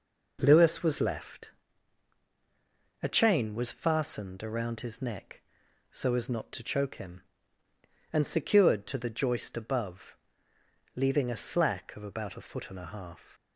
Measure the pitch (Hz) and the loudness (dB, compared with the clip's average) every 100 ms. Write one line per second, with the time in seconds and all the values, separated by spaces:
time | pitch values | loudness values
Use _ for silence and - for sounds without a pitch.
0 | _ _ _ - 131 156 165 - 165 139 | _ _ _ 0 6 8 8 4 0 2
1 | 107 78 - - - _ _ _ _ _ | 0 -2 -10 -18 -20 _ _ _ _ _
2 | _ _ _ _ _ _ _ _ _ _ | _ _ _ _ _ _ _ _ _ _
3 | 151 - 226 165 110 107 123 - 165 156 | -2 2 4 4 0 -2 -4 0 0 2
4 | 147 - 95 95 110 117 117 113 120 - | 0 -4 -6 -6 -4 -2 -2 -4 -6 -4
5 | 127 101 _ - _ _ _ _ _ - | -4 -6 _ -20 _ _ _ _ _ -4
6 | 131 123 113 117 - - - 139 139 - | 0 0 0 -4 -4 -10 -4 -2 -2 -6
7 | 92 90 _ _ _ _ _ _ _ _ | -12 -14 _ _ _ _ _ _ _ _
8 | _ 160 147 - - 208 180 107 - 123 | _ 0 2 0 4 6 6 2 -2 -4
9 | 117 110 131 120 - 117 107 131 101 90 | -4 -2 0 0 -4 -8 -2 -2 -2 -10
10 | - - _ _ _ _ _ _ _ - | -20 -20 _ _ _ _ _ _ _ -2
11 | 135 139 123 117 - 175 147 95 - - | 2 2 0 -2 -2 0 0 0 -8 -12
12 | 104 110 107 - - 131 - 95 87 101 | -8 -6 -6 -8 -8 -10 -8 -10 -10 -10
13 | 90 85 - - _ | -10 -14 -20 -20 _